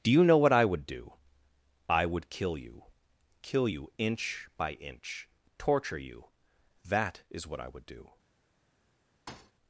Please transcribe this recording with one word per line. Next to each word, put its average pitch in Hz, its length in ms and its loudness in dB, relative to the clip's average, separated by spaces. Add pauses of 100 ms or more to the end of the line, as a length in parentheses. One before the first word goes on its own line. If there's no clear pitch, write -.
"Do 113 60 2
you 151 140 8
know 165 160 8
what 147 120 6
I 120 140 6
would 85 220 -2
do? - 300 -12 (720)
I 85 200 2
would 85 240 -4
kill 87 260 -4
you 58 280 -16 (580)
kill 127 260 0
you 71 320 -6
inch - 480 -6 (100)
by 76 180 -6
inch - 540 -16 (300)
torture 139 400 -2
you. 62 300 -14 (560)
That 101 460 -2
is 80 180 -12
what 71 100 -10
I 64 80 -10
would 67 200 -18
do." - 260 -20 (1600)